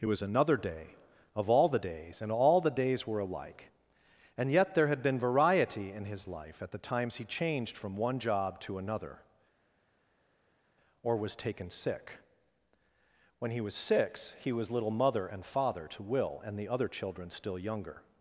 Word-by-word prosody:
It 110 - -1
was 105 -2 +1
another 140 +10 +4
day, 80 -9 -8 0.4
of - - -1
all - - +9
the - - +1
days, 80 +4 -9
and 110 - -4
all 140 +10 +7
the 160 -3 +3
days 130 -2 +1
were 110 -1 -3
alike. 95 -3 -7 0.6
And 125 +3 0
yet 190 +2 +5
there 155 -2 +7
had 145 -3 0
been 135 -2 +3
variety 125 - +4
in 105 +1 -9
his 100 -1 -9
life 80 -3 -11
at - - -9
the - - -9
times 120 -1 -2
he 120 - -8
changed 130 -1 -2
from 100 -2 -8
one 120 +4 0
job 95 -5 -1
to 95 -1 -7
another, 105 +3 -7 1.8
or 115 -1 +2
was 105 -2 -4
taken 100 -5 -6
sick. - - -5 1.2
When 120 -1 -3
he 120 - -3
was 105 -3 -3
six, - - +1
he 130 - -2
was 115 -1 -3
little 115 -3 0
mother 115 -4 +2
and 95 -3 -11
father 135 -1 -1
to 105 - -11
Will 130 +7 -1
and 105 -1 -7
the 105 0 -6
other 125 +1 0
children 90 -2 -7
still 90 +1 -6
younger. 105 0 -7
110 Hz, 180 wpm, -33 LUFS, 100-130 Hz, 1.8 s, all